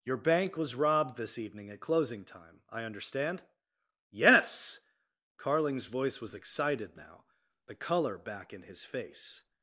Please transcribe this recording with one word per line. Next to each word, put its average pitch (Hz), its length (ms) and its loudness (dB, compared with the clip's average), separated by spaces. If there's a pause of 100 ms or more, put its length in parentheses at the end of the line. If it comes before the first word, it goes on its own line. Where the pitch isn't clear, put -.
Your 127 140 0
bank 170 400 4
was 151 200 -2
robbed 151 420 4
this 113 200 -2
evening 104 320 -8
at 104 120 -12
closing 143 420 0
time, 82 460 -20
I 113 160 -6
understand?" 135 580 -4 (680)
"Yes!" 160 680 6 (580)
Carling's 143 500 0
voice 127 340 -2
was 110 120 -10
excited 110 640 -4
now, 78 300 -20 (420)
the 107 80 -14
colour 147 420 0
back 98 360 -10
in 95 100 -14
his 95 220 -8
face. - 580 -6 (200)